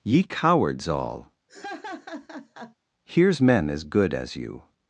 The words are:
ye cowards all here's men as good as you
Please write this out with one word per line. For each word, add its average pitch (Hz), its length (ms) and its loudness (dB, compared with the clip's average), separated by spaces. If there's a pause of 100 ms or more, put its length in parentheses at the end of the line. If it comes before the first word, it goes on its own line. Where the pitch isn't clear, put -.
ye 139 200 4
cowards 85 640 0
all 62 420 -6 (1700)
here's 175 360 2
men 117 300 4
as 76 140 -4
good 87 300 2
as 64 220 -8
you 62 280 -12 (260)